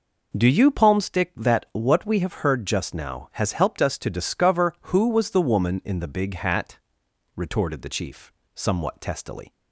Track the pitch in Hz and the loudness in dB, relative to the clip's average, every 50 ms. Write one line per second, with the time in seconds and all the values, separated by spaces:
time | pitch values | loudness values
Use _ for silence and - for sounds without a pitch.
0 | _ _ _ _ _ _ - 101 110 123 139 180 262 285 277 - 220 214 208 208 | _ _ _ _ _ _ -2 2 4 4 6 6 4 4 6 6 4 6 6 4
1 | - - - 180 180 _ _ 117 113 123 117 - - _ _ 110 113 123 151 180 | 0 0 -2 -2 -2 _ _ -2 2 2 2 2 0 _ _ -2 2 2 2 2
2 | - 208 220 202 175 185 - - - 147 135 127 101 - 110 95 - - - 82 | 2 0 0 0 0 -2 -4 -2 0 0 0 0 -2 -2 -2 -2 -2 -4 -8 -6
3 | 73 67 64 65 - _ _ - 110 - - - 180 208 _ - 147 139 - - | -6 -6 -8 -10 -12 _ _ -4 -4 -4 0 0 0 0 _ 0 0 0 0 -4
4 | - 107 87 87 - - - - 175 185 180 175 175 170 - _ _ - - 190 | -6 -4 -4 -4 -6 -6 -2 2 2 2 2 2 -2 -2 -4 _ _ 0 2 2
5 | 220 240 220 226 214 - - 190 170 135 110 98 90 87 92 95 _ - 95 87 | 2 4 2 0 0 2 0 0 2 2 2 2 2 0 -2 -2 _ -4 -4 -4
6 | 82 76 69 92 95 101 92 85 - 95 87 101 - - - _ _ _ _ _ | -4 -4 -4 -4 -4 -4 -6 -4 -2 0 0 -2 -4 -6 -16 _ _ _ _ _
7 | _ _ _ _ _ _ _ - 87 78 - 110 92 80 78 67 71 71 - - | _ _ _ _ _ _ _ -6 -6 -2 -2 -2 -2 -2 -4 -6 -8 -8 -6 -6
8 | 82 71 - - - - _ _ _ _ _ - - 113 95 87 80 - - _ | -8 -8 -10 -16 -20 -20 _ _ _ _ _ -6 -2 -2 -2 0 -2 -4 -6 _
9 | - - 80 - - - 53 52 - - _ _ _ _ | -8 -8 -8 -8 -10 -12 -12 -12 -14 -16 _ _ _ _